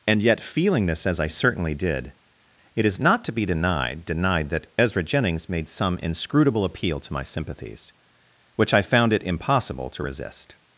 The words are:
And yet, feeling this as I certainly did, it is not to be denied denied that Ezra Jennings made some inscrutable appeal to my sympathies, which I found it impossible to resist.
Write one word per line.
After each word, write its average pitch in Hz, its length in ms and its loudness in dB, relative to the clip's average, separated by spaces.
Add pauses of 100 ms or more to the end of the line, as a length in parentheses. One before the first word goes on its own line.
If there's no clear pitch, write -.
And 107 140 4
yet, 110 180 4
feeling 156 480 0
this 82 180 -2
as 87 140 0
I 78 80 2
certainly 85 480 0
did, 71 380 -2 (640)
it 110 100 2
is 98 140 2
not 190 260 2
to - 60 -4
be 110 140 -2
denied 82 600 0
denied 85 440 0
that 78 180 -4 (100)
Ezra 110 260 2
Jennings 87 460 -2
made 82 180 -2
some 90 320 -2
inscrutable 110 680 2
appeal 85 360 -2
to - 120 -12
my 69 100 -4
sympathies, - 680 -10 (640)
which - 180 4
I 104 80 6
found 117 320 4
it 104 100 2
impossible 85 680 -2
to - 120 -8
resist. - 580 -8 (180)